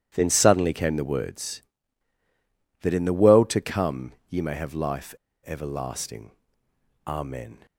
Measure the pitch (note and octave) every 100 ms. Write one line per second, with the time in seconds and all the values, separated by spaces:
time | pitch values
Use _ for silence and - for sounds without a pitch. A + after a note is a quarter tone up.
0 | _ - F2 - G#2+ F#2 F2 D#2+ E2 D#2
1 | C#2 C#2 G1+ G1+ - - _ _ _ _
2 | _ _ _ _ _ _ _ _ F2+ F2
3 | F2 F2+ G#2+ A2 A#2 G#2 - G#2 F2 C2
4 | B1 - _ F2 D#2+ D2 D#2 D#2 D2 C2+
5 | - - _ _ - D#2 D2 C#2+ B1+ -
6 | - A1 A1 _ _ _ _ _ _ _
7 | - D2+ C#2 B1+ A1+ - -